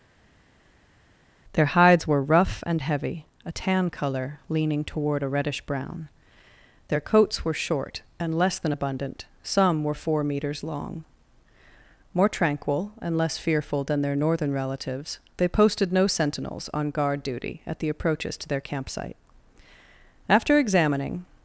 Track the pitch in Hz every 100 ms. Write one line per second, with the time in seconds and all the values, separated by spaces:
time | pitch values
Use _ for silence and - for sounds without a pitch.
0 | _ _ _ _ _ _ _ _ _ _
1 | _ _ _ _ - - 147 180 180 170
2 | - 143 139 165 190 - - 165 139 143
3 | 139 160 - _ - - - 185 180 -
4 | 139 131 131 147 - 160 156 147 151 156
5 | 147 147 139 143 147 139 - 139 - -
6 | 156 - _ - - - - _ _ 151
7 | - 214 214 - 165 156 - 151 - -
8 | - _ 165 160 185 - 156 143 139 135
9 | 139 - - _ - - 190 160 151 147
10 | - 156 147 143 143 147 160 147 - 160
11 | - _ _ _ _ _ - - - _
12 | _ 175 196 - 160 143 - 147 202 -
13 | 175 165 165 - - 156 - 143 139 147
14 | 143 143 151 165 147 139 135 135 - 131
15 | 147 - _ - 180 - 208 - 185 185
16 | 196 - 147 - - - - 151 147 147
17 | 143 143 139 120 - - - 160 156 151
18 | 165 156 - - - 139 - 143 135 -
19 | - - _ - _ - - - - -
20 | - _ - 208 - 294 240 185 151 139
21 | 139 180 180 -